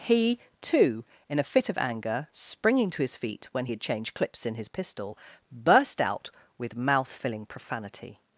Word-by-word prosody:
He, 235 0 +4 0.2
too, 120 - +4 0.2
in 145 - -2
a 145 - +3
fit 250 - +2
of 210 - -3
anger, 115 +3 -2
springing 225 -1 +3
to 155 - -1
his 130 - 0
feet 110 -4 -7
when 130 0 -3
he 125 - -7
had 110 -2 -5
changed 110 +1 -3
clips - - -3
in 115 - -3
his 110 -2 -7
pistol, 145 - -7 0.3
burst 135 - +5
out - - -1 0.3
with 120 -1 -8
mouth 130 +1 +2
filling 110 -2 -6
profanity. 105 -1 -10
125 Hz, 180 wpm, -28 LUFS, -, 0.3 s, burst